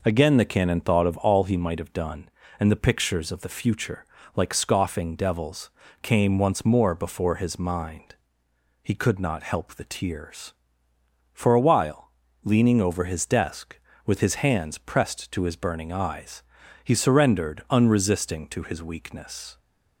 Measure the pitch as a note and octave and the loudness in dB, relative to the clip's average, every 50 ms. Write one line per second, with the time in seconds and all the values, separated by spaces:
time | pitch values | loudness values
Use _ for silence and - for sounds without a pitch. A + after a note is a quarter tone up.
0 | - A#2 A2 A#2+ C#3+ D3+ D3 B2 G#2 - - G2+ F#2 F2 F2 E2+ - - F2 E2+ | 0 2 4 4 4 6 6 4 4 2 2 0 2 2 0 0 0 2 2 4
1 | E2+ F2 E2 - - G#2+ G2+ G2 F#2+ F#2+ G2 F2 F2 E2+ E2+ D#2+ E2 - _ F2+ | 2 2 -2 0 0 2 2 2 2 0 -2 -2 -2 -4 -6 -6 -8 -8 _ -6
2 | D#2+ D#2 D#2 D#2+ - - _ _ - - - - G#2 G#2 G#2 - - - A#2 - | -6 -6 -8 -12 -16 -20 _ _ -20 -20 -6 0 2 2 2 4 2 0 0 0
3 | - - G2 E2+ D2+ - - - - - - - - A#2+ A2 - - - - - | -2 -2 -2 -4 -4 -6 -10 -10 -10 -12 -12 -4 -2 -2 -2 -2 -6 -10 -10 -14
4 | - _ _ - - - _ - F#2 - - - - - - G2 G2 F2+ - G2+ | -14 _ _ -20 -20 -8 _ -2 -2 0 -2 -4 0 2 2 2 2 0 -2 -6
5 | F2 E2 E2 E2 G2+ F#2+ E2+ E2+ D#2 D#2 E2 - - - _ _ - - - _ | -6 -6 -4 -4 -2 -2 -2 -4 -6 -8 -10 -14 -18 -18 _ _ -20 -20 -20 _
6 | - - A#2 G#2+ G2+ G2 G2 F#2+ G2 G2 G2 - - A2 A#2 B2 A2+ F#2+ E2+ F2+ | -2 0 2 2 4 2 2 2 2 0 0 0 2 2 4 4 4 2 0 -2
7 | - E2 - - F2+ F2 E2 - F#2+ E2 - - F2+ F2+ F2 E2+ E2 D#2 D#2+ E2 | -6 -8 -4 -2 -2 -2 0 -2 -4 -6 -6 -6 -4 -4 -4 -4 -6 -8 -12 -18
8 | - _ - _ _ _ _ _ _ _ _ _ _ _ _ _ _ - G#2 - | -20 _ -20 _ _ _ _ _ _ _ _ _ _ _ _ _ _ -8 -6 0
9 | - B2 G2+ F#2+ F#2 E2 D#2 D#2 - - - F2 - - - - - _ - - | 0 0 0 0 -2 -4 -4 -6 -6 -6 -6 -6 -6 -10 -16 -18 -14 _ -8 -6
10 | G#2 F2+ D#2+ D2 D#2+ - - - - - _ _ _ _ _ _ _ _ _ _ | -6 -6 -6 -8 -12 -16 -18 -18 -20 -20 _ _ _ _ _ _ _ _ _ _
11 | _ _ _ _ _ _ _ - - B2 A#2+ A#2+ B2+ D#3+ D#3+ A#2 E2 D2+ D2 - | _ _ _ _ _ _ _ 2 4 4 6 6 6 4 4 4 2 -2 -6 -12
12 | - _ _ _ _ _ _ _ _ G2+ G#2+ G#2+ A#2 A#2+ B2 A#2 F#2+ F2+ E2+ F2+ | -20 _ _ _ _ _ _ _ _ 2 4 6 6 6 4 4 2 2 0 -2
13 | F2 F2 F#2 F2 - _ B2+ A#2 F#2 - - - - _ - _ _ _ _ _ | -4 -2 -2 -6 -2 _ 0 0 0 -2 -6 -14 -18 _ -20 _ _ _ _ _
14 | _ - G2+ - - G2 - - - C#3+ B2 G2 D#2 D2+ - - _ - - - | _ -2 0 2 2 0 0 0 0 2 2 0 -2 -6 -10 -14 _ -4 -2 -2
15 | A#2 - - - - - - G2+ F2+ F2 E2 _ - F2+ E2 D#2+ D#2+ D#2+ F2 F#2+ | -2 -2 -6 -12 -14 -8 -4 -2 -2 -2 -4 _ -6 -6 -6 -6 -8 -8 -6 -4
16 | F#2+ E2 D2+ D2 - - - - _ _ _ _ - - - - _ - A#2+ - | -4 -4 -6 -10 -14 -18 -20 -20 _ _ _ _ -20 -20 -20 -12 _ 0 0 2
17 | - C#3 C3 D3 D3 C3 G#2+ F2+ E2 D2+ D2+ - - _ C3+ B2 A#2+ A2+ A2 G#2 | 4 4 4 6 6 4 2 0 -2 -6 -8 -12 -6 _ 2 4 6 6 4 4
18 | F#2+ G#2 G2+ - - - E2+ D#2 D2+ - - F2+ E2 - F2 E2 E2 E2 E2 D#2 | 4 2 0 0 -2 -8 -8 -10 -10 -10 -10 -10 -8 -8 -10 -10 -8 -10 -10 -10
19 | _ - - D#2 D2 - - - - - - _ _ _ _ _ _ _ _ _ | _ -14 -16 -14 -14 -14 -16 -16 -16 -18 -20 _ _ _ _ _ _ _ _ _